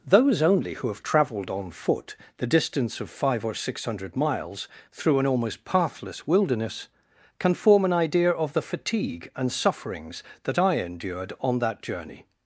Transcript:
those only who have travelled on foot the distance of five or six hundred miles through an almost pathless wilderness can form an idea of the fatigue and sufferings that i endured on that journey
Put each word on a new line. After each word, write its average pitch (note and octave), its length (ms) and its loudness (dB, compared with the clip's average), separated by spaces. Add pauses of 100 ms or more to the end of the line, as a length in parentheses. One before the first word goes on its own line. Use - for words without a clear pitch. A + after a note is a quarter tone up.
those A3 360 6
only D3+ 340 2
who - 120 -4
have G#2 160 -4
travelled A#2+ 460 2
on F#2+ 220 -6
foot - 440 -2 (220)
the B2 100 -4
distance C3+ 520 0
of G#2 100 -8
five B2 360 -2
or A2 80 -2
six - 320 -8
hundred F#2+ 300 -6
miles G2+ 520 -2 (240)
through C#3+ 280 2
an C3+ 80 2
almost A#2+ 360 0
pathless - 640 -2
wilderness C3+ 640 0 (520)
can F3+ 140 4
form G3+ 320 6
an F3+ 80 2
idea F3 380 2
of D3+ 220 -2
the F3 80 2
fatigue B2 760 -6
and B2+ 160 -2
sufferings E2+ 720 -4 (200)
that C3+ 160 0
i F#3 160 4
endured F2+ 640 -4
on B2+ 200 0
that A2+ 220 -2
journey E2+ 440 -10 (200)